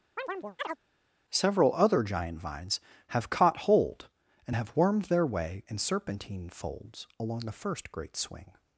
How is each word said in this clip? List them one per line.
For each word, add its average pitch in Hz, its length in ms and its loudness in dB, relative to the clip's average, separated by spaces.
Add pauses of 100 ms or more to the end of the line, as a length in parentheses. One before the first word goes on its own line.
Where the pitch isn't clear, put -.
(1300)
Several 190 440 4
other 185 300 4
giant 85 360 -4
vines 80 400 -6 (280)
have - 220 0
caught - 280 4
hold 165 500 2 (380)
and 123 100 -2
have 113 220 -2
wormed 196 300 4
their 175 200 2
way 90 420 -4
in 107 100 -6
serpentine 98 760 -6
folds - 560 -10 (120)
along 113 220 -4
the 110 120 -6
first - 380 -8
great - 260 -10
swing. - 360 -10 (260)